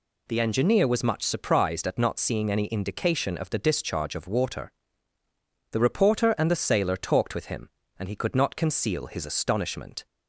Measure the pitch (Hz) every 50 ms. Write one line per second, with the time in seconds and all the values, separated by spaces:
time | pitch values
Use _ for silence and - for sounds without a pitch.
0 | _ _ _ _ _ - 117 113 117 113 107 131 139 190 233 208 160 120 123 117
1 | - 120 - - - - - - - - 170 135 101 82 82 80 - 92 - -
2 | 120 113 - - - - 120 107 107 107 101 107 104 - 113 104 98 98 - -
3 | - 175 165 - - 98 90 - 92 - - 107 - 156 147 - - - - 80
4 | 76 76 - 85 - 90 101 120 131 - - - - - _ _ _ _ _ _
5 | _ _ _ _ _ _ _ _ _ _ _ _ _ _ - 113 117 120 - -
6 | 196 208 220 - 233 226 - - 156 165 170 - - - 120 104 95 90 92 -
7 | - - 151 127 - - - 90 - - 87 57 57 - _ _ _ _ _ _
8 | 95 92 107 - - 107 - 127 139 - - - 165 156 - - - 113 90 73
9 | 64 - - 92 - 71 - - - - 110 107 90 - - - 57 50 - -
10 | - _ _ _ _